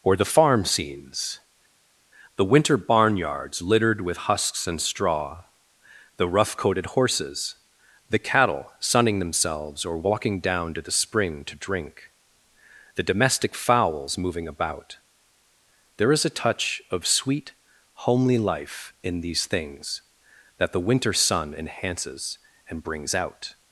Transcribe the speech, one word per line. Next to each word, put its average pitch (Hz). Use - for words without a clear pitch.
Or 98
the 95
farm 135
scenes, 69
the 98
winter 143
barnyards 90
littered 107
with 87
husks -
and 85
straw, 78
the 90
rough 101
coated 92
horses, -
the 110
cattle 98
sunning 117
themselves 78
or 82
walking 101
down 85
to 80
the 90
spring 85
to -
drink, 82
the -
domestic 101
fowls 82
moving 85
about, 76
there 117
is 151
a -
touch -
of 90
sweet, -
homely 127
life 82
in 87
these 85
things 73
that 90
the 92
winter 117
sun 78
enhances 78
and 82
brings 78
out. -